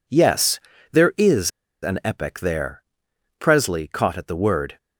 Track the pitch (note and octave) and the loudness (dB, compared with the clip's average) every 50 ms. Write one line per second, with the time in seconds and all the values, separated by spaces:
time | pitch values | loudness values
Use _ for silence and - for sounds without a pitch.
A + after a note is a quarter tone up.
0 | _ _ C3 D#3 E3 A2+ D#2+ - - - - - _ _ _ _ _ _ - D#3 | _ _ 2 2 4 4 2 0 -2 -2 -4 -6 _ _ _ _ _ _ 2 2
1 | E3+ F3 - - G#3+ G3+ D#3 G2+ F2 - _ _ _ _ _ _ - E2+ F#2+ F2+ | 2 4 2 2 4 4 4 2 0 -4 _ _ _ _ _ _ -6 -6 -6 -4
2 | - A2 - - D#2 D2 _ - F2+ F2+ E2 D#2 C#2+ C2+ C2+ - _ _ _ _ | -4 -6 -4 -4 -8 -8 _ -4 -4 -4 -2 -2 -6 -6 -10 -16 _ _ _ _
3 | _ _ _ _ _ _ _ _ - E3 D#3 D3+ - - F2 E2 D#2 - - - | _ _ _ _ _ _ _ _ 2 2 2 2 2 -2 -4 -4 -6 -8 -4 -2
4 | A2+ F#2 D#2+ - D#2+ - F2 E2 G2 G#2+ F#2 D2+ C#2+ C2+ - _ _ _ _ | -2 -2 -2 -6 -10 -8 -6 -2 0 0 0 0 -4 -8 -12 _ _ _ _